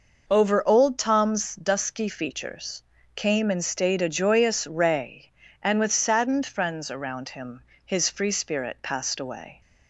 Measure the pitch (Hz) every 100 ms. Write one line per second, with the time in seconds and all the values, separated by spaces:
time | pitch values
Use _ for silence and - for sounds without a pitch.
0 | _ _ _ 208 208 202 - 214 277 254
1 | 226 214 214 214 - - 180 196 - -
2 | 214 - 156 - - - - - _ _
3 | _ - 208 214 214 180 170 - 180 190
4 | 175 156 190 226 233 214 156 160 170 151
5 | 120 - _ _ - _ 196 214 214 -
6 | - 220 240 269 269 - 175 160 151 131
7 | 139 131 135 143 127 120 _ _ - 185
8 | - - 202 202 - 147 120 - - 135
9 | 127 - 131 107 80 - _ _